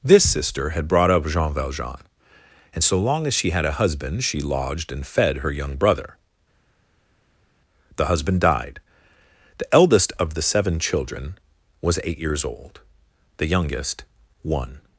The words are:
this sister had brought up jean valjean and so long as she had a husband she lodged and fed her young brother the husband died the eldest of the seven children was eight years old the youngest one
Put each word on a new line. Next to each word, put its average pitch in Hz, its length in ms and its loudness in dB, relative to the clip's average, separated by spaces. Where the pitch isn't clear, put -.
this 180 240 8
sister 69 420 -2
had 82 180 -4
brought 90 240 4
up 80 160 2
jean 78 260 0
valjean 67 440 -6
and 85 100 -2
so - 160 2
long 143 280 0
as 131 80 -2
she - 160 0
had 80 160 0
a 76 60 -2
husband 78 520 -2
she - 160 -4
lodged 69 540 -4
and 67 120 -8
fed 80 320 0
her 71 140 -4
young 71 240 -6
brother 98 400 0
the 73 120 0
husband 85 340 0
died 69 400 0
the - 160 -2
eldest 143 440 6
of 78 160 -2
the 78 80 -4
seven 95 340 0
children 71 600 -4
was 85 220 0
eight 78 160 -6
years 76 240 -4
old - 380 -10
the 78 100 -2
youngest 78 560 -2
one 65 440 -6